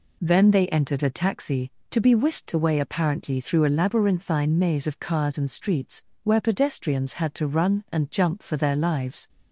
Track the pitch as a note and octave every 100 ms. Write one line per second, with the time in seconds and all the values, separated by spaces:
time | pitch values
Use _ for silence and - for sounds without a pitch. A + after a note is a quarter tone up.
0 | _ _ E3 F3 G#3 G3+ F#3 D#3+ C#3+ C#3
1 | C#3+ - F3+ - - C3 B2+ - _ A#3
2 | B3 A3+ D4 - - D#3+ D#3+ D3+ C#3 -
3 | D#3 C#3+ - C3 - E3 D3+ D3 F#3+ A#3
4 | G#3 F3 - D#3 D3 E3 F3+ D3 D3+ -
5 | - D#3+ D3 C#3+ C#3 - - D#3 - -
6 | - - G#3 G#3+ A3+ G3+ C#4 - - C3+
7 | C3+ - D#3+ - D3+ D#3 F#3 G3+ - E3
8 | C#3+ - F3 G3+ - D3 D3 C#3+ E3+ D3+
9 | B2+ - - _ _